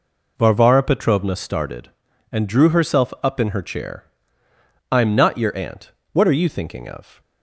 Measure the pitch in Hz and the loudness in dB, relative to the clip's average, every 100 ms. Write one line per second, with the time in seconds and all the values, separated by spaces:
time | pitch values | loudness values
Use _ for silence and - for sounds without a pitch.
0 | _ _ _ _ 113 107 120 131 135 139 | _ _ _ _ 2 6 6 4 2 -2
1 | - 104 98 92 - 87 71 62 - _ | 0 0 0 -6 -6 -6 -6 -8 -14 _
2 | _ _ _ 113 104 113 160 170 160 143 | _ _ _ -6 -2 4 4 4 0 0
3 | 123 - 135 - 107 95 87 - 50 50 | -2 -2 -4 -2 -4 -4 -6 -10 -10 -14
4 | _ _ _ _ _ _ _ _ _ 127 | _ _ _ _ _ _ _ _ _ 0
5 | 110 107 165 - 110 - 80 - - _ | 2 2 2 0 -4 -4 -10 -12 -20 _
6 | _ - 202 143 175 - 80 - 57 50 | _ 0 2 2 -2 -4 -8 -10 -14 -16
7 | - _ _ _ | -20 _ _ _